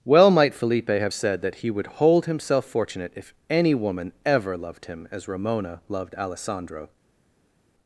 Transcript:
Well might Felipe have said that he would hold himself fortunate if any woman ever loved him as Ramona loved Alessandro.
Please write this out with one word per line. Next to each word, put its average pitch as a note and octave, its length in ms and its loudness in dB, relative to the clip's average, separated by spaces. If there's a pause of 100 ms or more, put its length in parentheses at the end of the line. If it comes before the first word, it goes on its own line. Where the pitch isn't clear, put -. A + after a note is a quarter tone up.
Well E3+ 280 8
might D3+ 240 4
Felipe A#2+ 340 -2
have G#2 240 0
said F#2+ 300 -2
that F#2 160 -4
he A#2 140 -6
would G2+ 280 -8
hold E3 280 4
himself D3 380 -2
fortunate G2 520 -6
if - 180 -16 (160)
any D#3+ 240 2
woman F#2 380 -4 (120)
ever G#2 320 0
loved E2+ 280 -12
him E2 260 -12
as G2 160 -10
Ramona G2 640 -4
loved F#2 260 -8
Alessandro. F2 760 -8 (960)